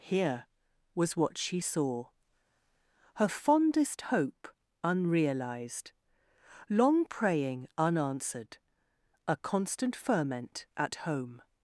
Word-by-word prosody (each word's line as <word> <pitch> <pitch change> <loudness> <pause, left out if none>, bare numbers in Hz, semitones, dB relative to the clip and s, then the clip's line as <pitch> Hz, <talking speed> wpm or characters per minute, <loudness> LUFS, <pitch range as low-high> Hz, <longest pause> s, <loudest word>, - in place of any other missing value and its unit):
Here 175 -11 0 0.5
was 170 -2 +1
what 155 -4 +1
she 180 -1 -1
saw: 135 -8 -1 1.1
her 215 - +4
fondest 305 +3 +3
hope - - 0 0.3
unrealized, 145 -9 0 0.8
long 270 +10 +6
praying 140 - -1
unanswered, 135 -7 -1 0.7
a - - +3
constant 200 +6 -1
ferment 135 - -2
at - - -1
home. 125 -6 -5
160 Hz, 90 wpm, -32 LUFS, 130-200 Hz, 1.1 s, long